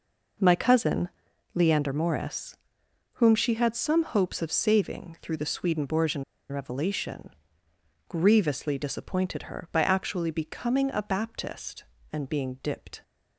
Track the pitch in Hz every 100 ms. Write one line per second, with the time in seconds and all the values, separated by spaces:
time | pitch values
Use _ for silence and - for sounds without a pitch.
0 | _ _ _ _ 185 175 - 247 - -
1 | 175 _ _ _ _ 175 170 151 139 139
2 | 170 139 147 - - - _ _ _ _
3 | _ _ 226 220 - 226 233 - - 330
4 | 320 214 185 - 160 - - 220 180 -
5 | - 165 - 156 147 - 180 160 139 160
6 | 160 139 135 _ - 139 139 131 175 -
7 | - - - _ _ _ _ _ _ _
8 | _ 165 185 220 160 135 - 139 139 -
9 | - 180 185 - - - - 165 - 185
10 | - 185 170 160 151 - 240 262 269 208
11 | 202 190 226 - - - - - - _
12 | - 151 135 147 131 127 147 - - -
13 | _ _ _